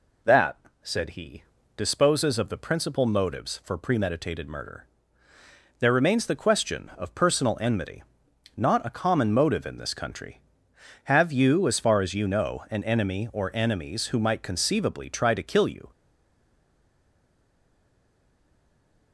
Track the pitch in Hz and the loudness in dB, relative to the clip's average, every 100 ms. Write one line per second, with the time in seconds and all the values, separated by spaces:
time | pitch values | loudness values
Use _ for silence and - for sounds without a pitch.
0 | _ _ 110 127 78 - _ _ - 95 | _ _ 6 6 6 -4 _ _ -6 -6
1 | 82 - 78 80 _ _ _ - 104 - | -6 -10 -14 -16 _ _ _ -6 -4 4
2 | 147 151 151 113 101 107 - 160 156 135 | 4 4 0 0 -4 -6 -4 -4 -2 0
3 | 120 104 92 67 62 - - 90 - 120 | 2 2 0 -4 -10 -12 -6 -6 -2 0
4 | 95 82 92 82 76 76 50 50 _ _ | 0 -4 -6 -8 -8 -10 -12 -16 _ _
5 | _ _ _ - - - _ _ 120 127 | _ _ _ -20 -20 -20 _ _ 2 4
6 | 151 226 - 151 214 208 - 76 - - | 4 2 0 0 2 2 0 -8 -10 -12
7 | 127 - 175 - 127 - 117 107 73 - | -12 0 0 2 0 0 0 -2 -4 -14
8 | - _ _ _ - - 123 226 113 - | -20 _ _ _ -18 -2 0 0 -2 -4
9 | 180 170 110 110 156 92 69 62 58 - | 0 2 4 4 2 0 -4 -10 -10 -8
10 | 65 - 50 - _ _ _ _ - - | -10 -10 -16 -20 _ _ _ _ -20 -18
11 | - 143 170 131 131 165 160 - 117 107 | 2 2 4 4 4 4 2 2 4 4
12 | 92 98 101 92 73 62 - 107 95 117 | 2 0 0 0 -2 -6 -6 -6 0 0
13 | 98 95 110 104 95 113 113 98 73 107 | 0 -2 -6 -4 -4 -2 0 -2 -6 -8
14 | - 123 110 113 - 90 - 220 120 71 | -4 0 0 -2 -4 -4 -2 0 -2 -6
15 | 67 - 117 104 - 202 160 50 - _ | -12 -2 0 0 0 0 0 -4 -18 _
16 | _ _ _ _ _ _ _ _ _ _ | _ _ _ _ _ _ _ _ _ _
17 | _ _ _ _ _ _ _ _ _ _ | _ _ _ _ _ _ _ _ _ _
18 | _ _ _ _ _ _ _ _ _ _ | _ _ _ _ _ _ _ _ _ _
19 | _ | _